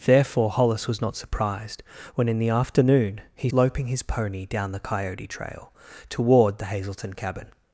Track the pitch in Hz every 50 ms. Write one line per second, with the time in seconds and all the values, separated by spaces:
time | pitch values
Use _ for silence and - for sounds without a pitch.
0 | - - 127 139 139 - - 123 110 107 98 - 127 117 110 107 - - 117 -
1 | 120 101 - - - - - - 107 104 98 98 107 110 - - - - - -
2 | - - - - 120 117 113 113 113 113 113 117 127 - _ - 127 127 139 135
3 | 113 98 101 110 - - _ - - 123 117 127 127 131 - 147 135 120 131 127
4 | - - - 123 110 101 95 92 95 101 - 107 98 98 95 98 - - 110 98
5 | 98 92 92 98 104 - - - - - - - - - _ _ - - - -
6 | - - - - 120 120 131 127 110 101 101 - 101 92 104 98 95 104 95 -
7 | - 101 95 - - 95 90 - - - _ _ _ _